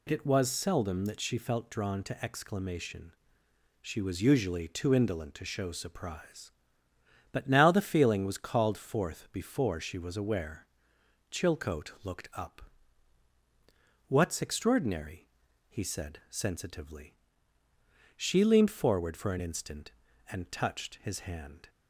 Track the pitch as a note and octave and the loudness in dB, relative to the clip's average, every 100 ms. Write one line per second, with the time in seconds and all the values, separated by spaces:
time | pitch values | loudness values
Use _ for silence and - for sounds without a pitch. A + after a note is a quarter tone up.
0 | - D3+ C#3+ C3+ B2+ - - E3+ G2 F#2 | -4 -4 2 4 4 0 0 2 2 0
1 | G2+ G#2 - B2 - A#2 - - G2+ G2 | -2 -4 -4 -4 -2 -4 -4 -4 -4 -4
2 | - B2 A2 - - G2+ F#2+ F2 - E2+ | -6 -8 -8 -10 -8 -6 -6 -6 -8 -12
3 | D#2+ _ _ _ _ _ _ _ - A#2 | -18 _ _ _ _ _ _ _ -8 -4
4 | F#2+ F2 A2+ C#3+ F#2+ F2 E2 - C#3+ C3 | -2 2 4 4 4 -4 -6 -2 4 4
5 | A2+ E2 D2+ - F#2 - F#2 E2 E2+ - | 4 0 -8 -10 -10 -6 -6 -8 -12 -10
6 | F2 D#2 - - - _ _ _ _ _ | -12 -12 -16 -20 -20 _ _ _ _ _
7 | _ _ _ - - C3+ D#3+ F#3 - E3 | _ _ _ -8 4 8 8 6 2 6
8 | B2+ G2+ F#2+ G2+ - B2 A2 G2+ - A2+ | 6 6 0 -4 -2 2 2 0 -6 -4
9 | F2+ D2+ - G2 - - B2 E2 - F#2 | -4 -6 -10 -10 -8 -2 0 -2 -6 -8
10 | F2 F#2+ G#2 G#2 D#2 D#2 _ _ _ _ | -6 -6 -2 -2 -4 -10 _ _ _ _
11 | _ _ _ - F3+ D#3 - D#2+ - - | _ _ _ 0 0 2 -2 -4 -8 -12
12 | F#2+ F2 - - F2 - - _ _ _ | -10 -10 -12 -12 -12 -14 -20 _ _ _
13 | _ _ _ _ _ _ _ _ _ _ | _ _ _ _ _ _ _ _ _ _
14 | _ C3 F3+ - C#3+ - A3 B3+ C3 E2 | _ 4 4 0 -6 0 2 2 2 -4
15 | D2+ F2 _ _ _ _ _ - F#2 - | -6 -16 _ _ _ _ _ -8 -6 -6
16 | C#2+ - _ - G#2+ E2+ E2+ - D2+ D2+ | -8 -12 _ -6 -4 -4 -10 -12 -14 -16
17 | D2 _ _ _ _ _ _ _ _ _ | -18 _ _ _ _ _ _ _ _ _
18 | _ _ - F3 G#3+ A3 G#3+ - C3+ F#2+ | _ _ 2 4 8 8 6 4 2 2
19 | E2+ E2 G#2 F#2 F2 D#2+ - D2 - _ | 0 -4 -4 -2 -4 -8 -10 -14 -14 _
20 | _ _ - G2 F2 - G#2+ - - - | _ _ -10 -10 -8 -4 -4 -4 -14 -10
21 | - F#2+ - E2+ C#2+ D2+ - _ | -8 -8 -8 -10 -10 -18 -20 _